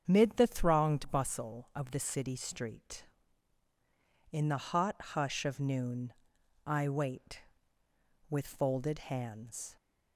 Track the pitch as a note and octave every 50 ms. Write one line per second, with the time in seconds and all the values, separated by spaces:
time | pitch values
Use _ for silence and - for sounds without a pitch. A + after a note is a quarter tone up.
0 | _ - F3+ G3+ A#3 G#3+ - - A#3+ A#3 - - - F3 D#3+ D#3 D3+ D#3 D3+ C#3
1 | - - - C#3 C3 - - - B2 A2+ A2 A#2+ B2+ _ _ - C#3 B2+ B2+ C#3+
2 | - - - C#3+ B2+ C3 B2+ B2 - - - - B2+ A2 G#2+ G#2 _ _ - -
3 | - - _ _ _ _ _ _ _ _ _ _ _ _ _ _ _ _ _ _
4 | _ _ _ _ _ - - D3+ D3+ D3+ C#3+ C3 - - - F3 F3+ G#3 - _
5 | - - - D#3+ C#3+ C3+ - - - C#3+ C3 - C#3+ C#3 C3+ C3 B2+ B2 B2 B2
6 | B2 A#2+ - _ _ _ _ _ _ _ _ _ _ D3 D3+ D3 C#3+ C#3+ C#3 D3
7 | D3 C3 B2+ - _ - - - - - _ _ _ _ _ _ _ _ _ _
8 | _ _ _ _ _ - D3+ C#3+ C3+ - - - C#3+ C3+ C3 C3 C3 D3+ D3+ -
9 | - - C#3 B2+ B2 A#2 G#2+ G#2+ A#2+ A#2 - - - - - _ _ _ _ _
10 | _ _ _